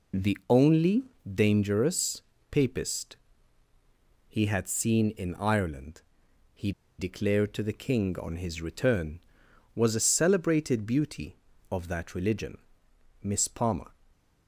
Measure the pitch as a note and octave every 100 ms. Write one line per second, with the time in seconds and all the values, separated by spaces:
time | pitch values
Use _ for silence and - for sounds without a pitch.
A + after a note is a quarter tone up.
0 | _ F#2+ G2 - - B2 D3 D#3+ E3+ G#3+
1 | - _ - G2 G#2+ G#2 G2+ G2+ C#3 F3+
2 | - - _ _ _ D3 B2+ - - -
3 | - - _ _ _ _ _ _ _ _
4 | _ _ _ A2 G#2 G2+ - - A2+ A2+
5 | G#2+ - F2+ E2+ G2+ G#2+ F2+ C2+ C#2 -
6 | _ _ _ _ _ _ - - _ -
7 | F3+ - G2+ G#2 G#2 - G#2+ - - B2
8 | F#2+ F2 E2+ E2+ F2+ D#2+ E2 - C3 G#2+
9 | D#2 E2 _ _ _ - _ - A#2 A2
10 | - - E3+ G3 D#3+ D#3 D3+ A#2+ G#2 C3
11 | D3+ - D2+ - _ - _ F#2+ E2+ E2+
12 | E2+ F#2 F#2+ G#2 C2 - _ _ _ _
13 | _ _ G2+ G2+ - - A#2 G2 - _
14 | _ _ _ _